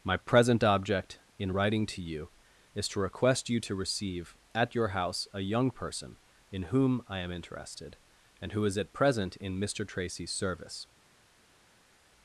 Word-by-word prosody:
My 95 -1 +2
present 120 +3 +6
object 100 -2 +3 0.2
in 100 -2 -3
writing 100 +3 +2
to 95 -2 -7
you 80 -1 -8 0.5
is - - 0
to - - -5
request 125 +8 +2
you 120 -1 +2
to 105 -1 -4
receive 95 -3 -4 0.2
at 120 +1 +1
your 115 -2 +2
house 90 0 -1
a 100 - -6
young 115 +7 +2
person - - -8 0.3
in 95 -1 -5
whom 130 +3 +3
I 95 -1 -5
am 90 -1 -5
interested, 85 -2 -11 0.4
and - - -9
who 105 0 0
is 100 0 +1
at - - -2
present 110 -10 +2
in 95 -1 -6
Mister 105 +1 -2
Tracy's 90 -2 -5
service. - - -4
100 Hz, 160 wpm, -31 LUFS, 95-115 Hz, 0.5 s, present